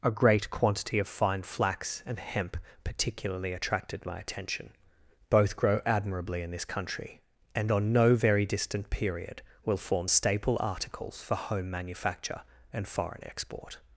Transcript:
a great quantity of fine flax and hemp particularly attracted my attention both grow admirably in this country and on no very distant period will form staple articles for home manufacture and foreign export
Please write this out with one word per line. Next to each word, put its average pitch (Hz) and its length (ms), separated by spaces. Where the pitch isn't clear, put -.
a 131 60
great 107 400
quantity - 480
of 98 100
fine 95 360
flax - 640
and 117 100
hemp - 400
particularly 92 680
attracted - 520
my 87 140
attention - 520
both 104 260
grow 104 300
admirably 92 560
in 85 80
this 87 160
country - 560
and 107 180
on 104 220
no 120 220
very 107 300
distant 101 440
period 87 540
will 98 140
form 92 300
staple 104 560
articles - 600
for - 140
home 95 340
manufacture 90 760
and 104 140
foreign - 380
export - 540